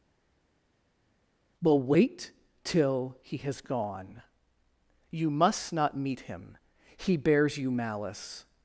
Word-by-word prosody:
"Well, 155 -4 +6
wait 145 - +3 0.3
till 130 -5 +1
he 150 - -9
has 140 0 -6
gone. 105 -3 -7 0.9
You 160 -1 -1
must 175 +6 +2
not 150 -4 0
meet 135 -2 -4
him. - - -14 0.4
He 185 -2 +1
bears 150 0 +3
you 130 -2 -3
malice." 105 -5 -6
140 Hz, 105 wpm, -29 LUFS, 125-155 Hz, 0.9 s, Well